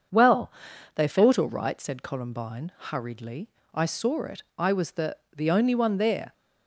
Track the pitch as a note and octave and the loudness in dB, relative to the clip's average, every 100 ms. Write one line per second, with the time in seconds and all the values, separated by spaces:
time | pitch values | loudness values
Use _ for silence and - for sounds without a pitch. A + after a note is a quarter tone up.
0 | _ G3+ B3 G#3+ - - - - - - | _ 6 6 6 0 -16 -20 -20 -12 -2
1 | D3+ - A3+ B3+ C3+ A2 A2+ - - C3 | 0 6 6 6 0 -2 -4 -6 -8 -10
2 | - C3+ A#2+ A#2+ A2+ A#2 D#3+ _ - C#3 | -8 -8 -6 -6 -6 -8 -10 _ -8 -8
3 | A#2+ A2 A2+ B2 A3 _ _ - D#3+ - | -8 -10 -10 -10 -12 _ _ -2 -2 0
4 | A#3 D4+ - - - - F3+ G3 E3 - | -2 -2 -6 -10 -16 -4 0 0 -2 -4
5 | D#3 - _ D3 D#3 F#3+ B3 B3 A3+ F#3+ | -6 -6 _ -4 2 2 2 2 0 0
6 | A3 G3 - _ _ _ | 0 -2 -6 _ _ _